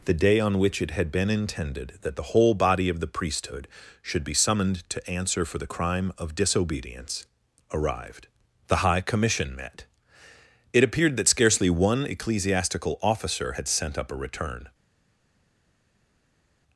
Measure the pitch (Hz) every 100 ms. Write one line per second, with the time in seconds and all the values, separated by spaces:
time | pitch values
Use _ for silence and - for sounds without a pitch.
0 | - 82 98 110 107 98 98 - 82 92
1 | 80 87 98 107 104 - 76 64 64 -
2 | 78 69 - 113 117 101 92 92 92 82
3 | 82 - 82 - - 71 69 - - -
4 | - - 71 76 - 107 95 92 - -
5 | - 90 92 - 85 78 73 - 87 90
6 | 95 - 82 76 - - 82 76 62 60
7 | - - - _ _ _ _ 78 76 60
8 | 57 - - _ _ _ - 87 92 90
9 | - 107 110 - 69 65 64 - - _
10 | _ - - - - _ _ 120 123 127
11 | 160 120 95 - 113 - 92 85 98 123
12 | 143 - - 107 95 92 90 - 85 73
13 | 101 110 - - 71 - 73 - 78 73
14 | 65 67 67 - 80 60 - _ _ _
15 | _ _ _ _ _ _ _ _ _ _
16 | _ _ _ _ _ _ _